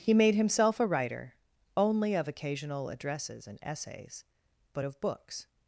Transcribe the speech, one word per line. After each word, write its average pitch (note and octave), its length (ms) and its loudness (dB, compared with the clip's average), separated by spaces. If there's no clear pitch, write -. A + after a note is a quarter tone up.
He A3 140 4
made A3 180 8
himself G#3+ 460 2
a A#3 80 2
writer, B2+ 480 -4
only G#3+ 380 2
of D#3+ 120 0
occasional C#3+ 640 -6
addresses C#3 560 -8
and G#2 160 -14
essays, - 640 -10
but C#3 100 -4
of C#3 200 -6
books. - 440 -6